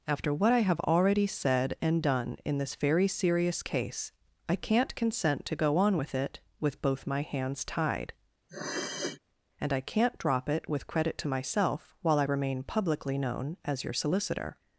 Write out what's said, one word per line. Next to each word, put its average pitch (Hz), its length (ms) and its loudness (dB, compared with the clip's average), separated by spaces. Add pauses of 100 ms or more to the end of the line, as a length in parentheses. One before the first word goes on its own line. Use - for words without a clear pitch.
After 147 260 0
what 190 180 4
I 247 100 6
have 185 220 2
already 196 440 4
said 131 560 0
and 160 200 2
done 127 440 0
in 143 120 0
this 139 180 -4
very 160 300 4
serious 175 560 0
case, - 500 -4 (360)
I 196 80 2
can't - 400 0
consent 214 500 0
to 156 100 -4
go 151 220 2
on 196 200 4
with 139 180 -2
it 135 260 -4 (200)
with 147 220 -2
both 135 240 0
my 139 160 -2
hands 135 420 -4
tied, 113 500 -4 (1500)
and 139 120 -2
I 131 80 0
can't 220 380 0
drop 131 300 0
it 151 200 0
with 147 180 -2
credit 160 320 0
to - 100 -6
myself 135 760 -2
while 156 160 4
I 147 60 4
remain 135 400 0
publicly 151 560 -2
known 139 460 -2
as 139 200 -4
your 127 80 -4
solicitor. - 680 -2 (200)